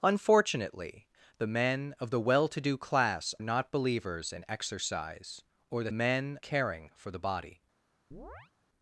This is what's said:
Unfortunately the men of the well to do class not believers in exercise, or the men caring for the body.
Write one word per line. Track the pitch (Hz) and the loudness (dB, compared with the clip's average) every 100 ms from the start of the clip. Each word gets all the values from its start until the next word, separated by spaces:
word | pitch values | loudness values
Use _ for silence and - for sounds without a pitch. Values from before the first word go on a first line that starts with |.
Unfortunately | 190 202 - 214 208 135 92 90 85 - _ _ - _ | 4 4 8 8 6 -2 -4 -6 -10 -10 _ _ -20 _
the | 110 | 0
men | 113 123 135 143 - | 2 2 2 -4 -6
of | 120 | -2
the | 120 | 2
well | 110 135 156 | 6 6 4
to | - | 0
do | 143 139 | -2 -2
class | - 139 117 87 - - | 0 2 4 0 -6 -6
not | 110 120 - | -2 -2 0
believers | 143 131 117 98 82 80 | 0 2 0 -2 -6 -8
in | 90 87 | -10 -8
exercise, | 110 - 95 - 90 78 82 - - _ _ _ | -6 -6 -4 -4 -4 -6 -10 -14 -18 _ _ _
or | 120 | -4
the | 110 | -2
men | 107 120 131 139 139 | 0 2 0 -2 -8
caring | - 143 120 82 78 _ | -4 0 0 -4 -12 _
for | 104 | -10
the | 92 | -6
body. | 98 92 82 - _ _ _ _ _ - 320 605 - _ _ _ | -4 -4 -6 -18 _ _ _ _ _ -18 -16 -18 -20 _ _ _